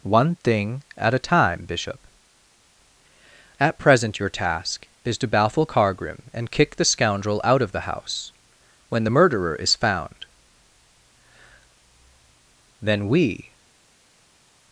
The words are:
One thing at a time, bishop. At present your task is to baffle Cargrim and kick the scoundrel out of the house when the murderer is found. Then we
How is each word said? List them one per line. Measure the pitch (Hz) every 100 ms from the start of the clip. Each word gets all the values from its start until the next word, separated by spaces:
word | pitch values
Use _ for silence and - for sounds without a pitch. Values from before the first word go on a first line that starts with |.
One | 98 110 147
thing | 175 - 110 104 127 - -
at | 107
a | 131
time, | - 175 107 85
bishop. | 87 87 - - - _ _ _ _ _ _ _ _ _ _ _ - - - _
At | 147 -
present | 151 127 110 -
your | 98
task | - 90 82 - - - _
is | 123 113
to | 117
baffle | 107 107 - 160
Cargrim | 127 101 92 80 - -
and | - 117
kick | - 147 -
the |
scoundrel | 170 - 113 101 104 104
out | 113 131
of | 107
the | -
house | - - - - - _ _ _ _ _ _
when | 117
the | 110
murderer | 127 185 113 87 76
is | 95 -
found. | 113 92 76 - - _ _ _ _ _ _ _ _ _ _ _ - - _ _ _ _ _ _ _ _ _ _ _ _
Then | 104 104 101
we | 151 139 - - _ _ _ _ _ _ _ _ _ _ _ _